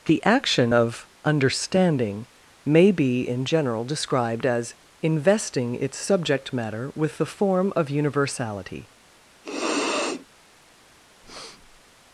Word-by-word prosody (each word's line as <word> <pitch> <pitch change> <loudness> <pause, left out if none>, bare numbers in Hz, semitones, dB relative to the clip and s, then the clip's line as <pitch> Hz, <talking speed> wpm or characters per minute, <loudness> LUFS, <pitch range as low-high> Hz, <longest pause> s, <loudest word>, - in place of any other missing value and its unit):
The 160 - +2
action 185 - +4
of 115 0 +1 0.2
Understanding 135 - +1 0.4
may 165 +8 +7
be 125 -6 0
in 125 +1 -3
general 130 -6 0
described 120 -4 -2
as 120 -2 -1 0.3
investing 160 - +1
its 135 +1 -5
subject 145 -8 -1
matter 120 +2 -6
with 155 0 -3
the 160 - 0
form 190 +3 0
of 170 -4 0
universality. 140 -8 -3
140 Hz, 95 wpm, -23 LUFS, 120-160 Hz, 0.4 s, may